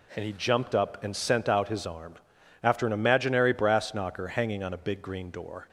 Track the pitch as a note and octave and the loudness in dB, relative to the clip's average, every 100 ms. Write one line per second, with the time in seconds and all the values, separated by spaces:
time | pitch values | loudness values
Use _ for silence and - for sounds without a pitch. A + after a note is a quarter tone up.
0 | _ - G#2+ G2 A#2+ A#2+ B2 G#2+ G2+ - | _ -6 -6 -4 2 2 4 2 2 -2
1 | G#2 G2+ - A#2+ A#2 G2+ G2 G#2+ F#2+ E2 | -8 -6 0 2 4 2 2 -4 -6 -10
2 | E2 - _ _ _ _ A#2 - A#2+ G#2+ | -14 -18 _ _ _ _ 0 2 0 2
3 | A#2 B2+ C3 B2+ B2 B2 G#2 G#2+ - G#2+ | 4 4 4 2 2 4 4 4 0 -6
4 | F#2 - F2+ A#2+ A2+ G2+ F#2+ F2+ - G2+ | -6 -6 -4 -2 -2 -2 -4 -4 -4 -6
5 | F#2+ F#2+ F2+ F2 E2+ F#2 - | -6 -8 -8 -12 -12 -14 -14